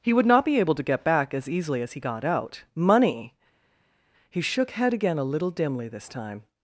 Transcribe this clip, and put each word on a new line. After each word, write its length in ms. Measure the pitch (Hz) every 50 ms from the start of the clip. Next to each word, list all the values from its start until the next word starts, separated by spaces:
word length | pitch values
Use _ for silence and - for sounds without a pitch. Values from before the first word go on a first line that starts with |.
He 120 | _ 233 233
would 120 | 247 233
not 200 | 233 240 254 269
be 140 | 311 294 254
able 140 | 190 165 147
to 80 | 123 135
get 200 | - 135 - -
back 300 | 160 165 151 139 - -
as 140 | 135 131
easily 340 | - 170 180 170 151 139 120
as 100 | 120 120
he 80 | - 143
got 240 | 135 131 117 110 123
out! 400 | 160 175 139 - - - - - _ _
Money! 640 | 160 175 190 208 240 254 180 123 113 110 117 _ _ _ _ _ _ _ _ _ _ _ _ _ _ _ _ _ _ _ _
He 120 | - 175
shook 300 | 165 - - 254 262 254
head 220 | - 214 247 247 240
again 260 | 214 208 185 165 151
a 40 | 135
little 280 | 135 143 151 180 185
dimly 360 | 170 175 160 147 135 123 117
this 220 | 113 110 104 - -
time. 360 | - 127 110 104 104 104 107 _ _ _